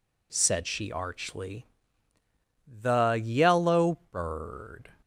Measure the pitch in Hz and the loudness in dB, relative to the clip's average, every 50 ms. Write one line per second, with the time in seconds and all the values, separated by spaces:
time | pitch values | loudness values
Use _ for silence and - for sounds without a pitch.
0 | _ _ _ _ _ _ - - - - 101 85 87 - - - 110 98 - 87 | _ _ _ _ _ _ -2 0 2 2 2 0 -2 -6 -8 -8 -8 -8 -6 -6
1 | 92 90 87 - - - - 101 95 95 98 117 - _ _ _ _ _ _ _ | -8 -8 -8 -10 -12 -12 -10 -10 -10 -10 -10 -14 -16 _ _ _ _ _ _ _
2 | _ _ _ _ _ _ _ _ _ _ _ _ _ - 123 107 107 123 123 120 | _ _ _ _ _ _ _ _ _ _ _ _ _ -20 -20 -4 0 2 4 4
3 | 117 117 117 113 110 113 113 131 160 175 175 170 175 170 170 170 170 170 165 _ | 4 4 2 0 -2 -2 2 4 6 6 6 4 4 2 4 4 2 2 0 _
4 | _ _ - 90 85 80 80 - 78 - - - - - - - - - - _ | _ _ -8 -6 -4 -4 -6 -6 -8 -10 -12 -14 -14 -16 -18 -20 -20 -20 -20 _
5 | _ | _